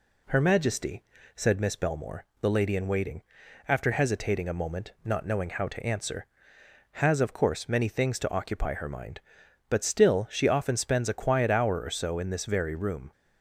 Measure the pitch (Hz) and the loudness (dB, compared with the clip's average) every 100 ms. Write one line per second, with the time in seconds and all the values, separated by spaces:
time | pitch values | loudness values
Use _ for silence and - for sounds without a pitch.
0 | _ _ - 135 160 196 143 - 69 92 | _ _ 0 2 6 4 2 -2 -6 -10
1 | _ - - - 113 98 101 - 87 80 | _ -20 -20 0 2 2 0 0 -4 -4
2 | - - - _ 104 104 101 95 95 98 | -8 -12 -14 _ 0 2 2 0 0 0
3 | 98 80 _ - - - - 139 127 120 | -2 -6 _ -20 -20 -16 -2 0 2 2
4 | 135 104 - 95 90 87 82 90 - _ | 0 0 0 0 -2 -4 -4 -4 -8 _
5 | 113 107 95 107 87 - 95 - 117 104 | -4 -4 -2 -4 -4 -4 -6 -4 -4 -4
6 | - - - _ - - - - _ - | -4 -8 -10 _ -20 -20 -20 -20 _ 0
7 | 147 147 123 - 104 78 - 120 113 - | 2 4 0 2 0 2 -2 0 0 0
8 | 131 120 - 95 - 104 71 69 73 65 | 0 0 -2 -2 -4 -2 -2 -2 -6 -8
9 | 55 - _ - - _ _ 113 - - | -10 -14 _ -20 -20 _ _ -2 0 6
10 | 208 95 110 - 135 139 - 120 - 127 | 6 6 -2 0 2 2 0 -2 0 0
11 | 110 - - 131 117 107 117 90 67 - | 0 -2 0 2 2 2 2 0 -4 -4
12 | 85 85 92 90 - 101 80 80 101 80 | -2 -2 -2 -4 0 0 0 -2 -4 -4
13 | 64 _ _ _ | -10 _ _ _